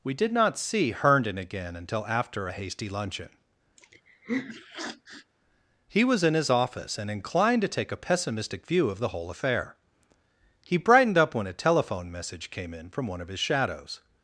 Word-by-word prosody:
We 135 - -3
did 220 +10 +1
not 225 -4 +3
see 220 -4 0
Herndon 125 -9 +4
again 90 -2 -8
until 105 +5 -6
after 110 -4 -2
a 90 - -6
hasty 100 +2 -8
luncheon. 100 0 -7 2.6
He 205 +4 +4
was 250 -8 +3
in 160 -1 +5
his 155 -4 +1
office 125 -1 0
and 105 -1 -6
inclined 185 - +2
to 195 - +2
take 190 - -4
a - - -8
pessimistic 120 -13 -2
view 175 -4 +2
of 95 - -7
the 120 -3 -2
whole 85 -1 -8
affair. 85 - -2 0.9
He 180 - +1
brightened 230 +1 +7
up 155 -2 +5
when 115 -4 -2
a 95 - -7
telephone 95 - +1
message 85 -1 -9
came 90 -4 -9
in 85 +2 -14
from 140 +3 -5
one 90 -5 -7
of 85 - -12
his 95 -1 -8
shadows. - - -1
110 Hz, 175 wpm, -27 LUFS, -, 2.6 s, brightened